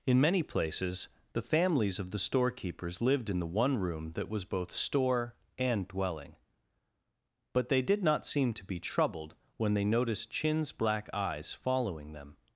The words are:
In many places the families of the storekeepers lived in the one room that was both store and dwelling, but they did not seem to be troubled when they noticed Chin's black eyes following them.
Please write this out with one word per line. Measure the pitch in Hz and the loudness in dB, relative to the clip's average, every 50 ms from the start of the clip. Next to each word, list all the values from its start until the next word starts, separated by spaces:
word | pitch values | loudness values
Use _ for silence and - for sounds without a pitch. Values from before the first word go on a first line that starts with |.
| _ | _
In | - 123 127 | 6 6 6
many | 139 165 196 185 | 6 6 4 2
places | - - - 95 82 80 - - 95 90 92 - - - _ _ _ _ _ | 0 0 0 0 0 0 0 -2 -2 -2 -2 -4 -6 -6 _ _ _ _ _
the | 120 | -4
families | 113 - - 160 180 185 175 135 107 101 92 - | 0 2 2 2 4 4 4 2 2 2 0 -2
of | 95 90 | -6 -4
the | 98 101 | -2 -4
storekeepers | - - - 131 123 123 - - - 90 80 - - 85 87 - | -2 0 2 2 2 0 -2 -4 -6 -6 -6 -4 -6 -6 -4 0
lived | 117 127 139 135 113 101 | 2 2 2 2 0 0
in | 95 90 | 0 0
the | 85 | 0
one | 82 82 104 123 139 139 | 0 2 2 2 2 2
room | 110 92 87 82 78 80 80 82 | 0 0 -2 -2 -4 -6 -6 -4
that | 104 90 - | -4 -4 -4
was | 107 104 92 | -4 -6 -4
both | - - 92 90 - - | -2 -2 -4 -2 -4 -4
store | - - - - 139 131 127 127 123 120 120 - _ _ _ _ | -4 -4 0 0 0 0 2 0 0 -2 -6 -10 _ _ _ _
and | - 127 127 117 104 92 | -4 0 0 0 0 -2
dwelling, | - 92 95 95 92 82 76 71 76 78 _ _ _ _ _ _ _ _ _ _ _ _ _ _ _ _ _ _ _ _ _ _ _ _ | -4 -2 -2 -2 -2 -2 -4 -8 -12 -18 _ _ _ _ _ _ _ _ _ _ _ _ _ _ _ _ _ _ _ _ _ _ _ _
but | 127 120 - | 0 0 2
they | 135 131 | 0 0
did | 127 127 202 208 202 | 2 2 0 2 4
not | 160 151 - - | 2 2 2 0
seem | - - 147 135 123 110 | -2 0 2 2 2 0
to | - 98 | -4 -6
be | - 95 85 | -6 -6 -4
troubled | - - - - 160 131 92 80 78 78 - _ _ _ _ | -4 -4 0 2 2 2 0 -6 -8 -10 -12 _ _ _ _
when | - 110 104 104 | -2 0 2 2
they | 101 101 | 4 4
noticed | 104 110 120 123 117 110 95 - - | 4 4 2 2 2 -2 -4 -4 -6
Chin's | - - - 156 156 160 156 147 | -6 -2 0 0 0 0 -2 -4
black | - - 113 107 107 107 104 - - | -2 0 0 0 0 0 -4 -6 -4
eyes | 104 98 - 76 76 78 - - | -2 -2 -2 -2 -4 -6 -8 -10
following | - - 127 127 131 123 101 82 78 73 76 76 | -4 -2 0 0 0 0 -2 -4 -6 -8 -10 -10
them. | 73 71 71 73 _ _ _ _ | -12 -12 -14 -16 _ _ _ _